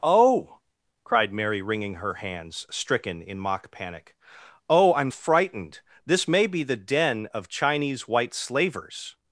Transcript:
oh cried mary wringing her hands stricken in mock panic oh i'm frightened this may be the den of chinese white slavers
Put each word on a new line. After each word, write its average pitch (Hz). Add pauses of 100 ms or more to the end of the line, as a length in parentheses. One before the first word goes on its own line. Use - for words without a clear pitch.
oh 208 (440)
cried 110
mary 107
wringing 104
her 95
hands 85
stricken 98
in 95
mock 95
panic 87 (540)
oh 180
i'm 139
frightened 123 (240)
this 180
may 196
be 175
the 127
den 113
of 101
chinese 143
white 120
slavers - (140)